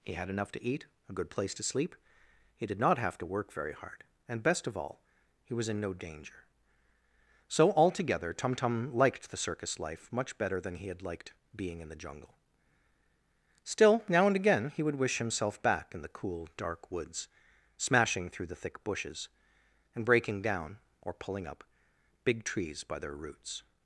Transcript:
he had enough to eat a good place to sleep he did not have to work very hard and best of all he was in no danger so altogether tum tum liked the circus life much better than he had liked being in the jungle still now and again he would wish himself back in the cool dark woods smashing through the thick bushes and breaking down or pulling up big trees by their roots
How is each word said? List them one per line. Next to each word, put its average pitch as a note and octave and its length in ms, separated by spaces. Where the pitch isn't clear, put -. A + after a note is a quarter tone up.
he - 100
had F2+ 160
enough G2+ 240
to - 100
eat B2+ 240
a G2+ 40
good F#2 160
place G2 260
to - 80
sleep - 320
he - 100
did G2+ 140
not D#3 180
have G#2 220
to - 60
work G2 260
very D2+ 220
hard - 300
and A#2 160
best E3 240
of G#2+ 100
all D2+ 240
he - 100
was A#2 140
in G#2+ 120
no G2+ 140
danger D#2+ 520
so E3+ 240
altogether B2+ 640
tum B2+ 200
tum A#2+ 400
liked B2 380
the - 60
circus - 420
life D#2+ 320
much B2 260
better F#2+ 240
than F#2 140
he F#2+ 120
had F2+ 140
liked F2 320
being F2 260
in D#2 80
the D#2+ 60
jungle D2 400
still A3 440
now F3+ 200
and G3+ 80
again F3+ 400
he D#3+ 80
would D3+ 140
wish C3 200
himself A2 440
back F#2 340
in E2+ 60
the D2 60
cool E2+ 480
dark E2+ 360
woods E2 360
smashing G#2+ 520
through - 180
the F2 80
thick - 280
bushes - 440
and A#2 120
breaking A2+ 360
down F#2+ 360
or - 120
pulling F#2+ 340
up C#2 160
big A#2 200
trees D#2 400
by D2+ 160
their D2+ 160
roots - 480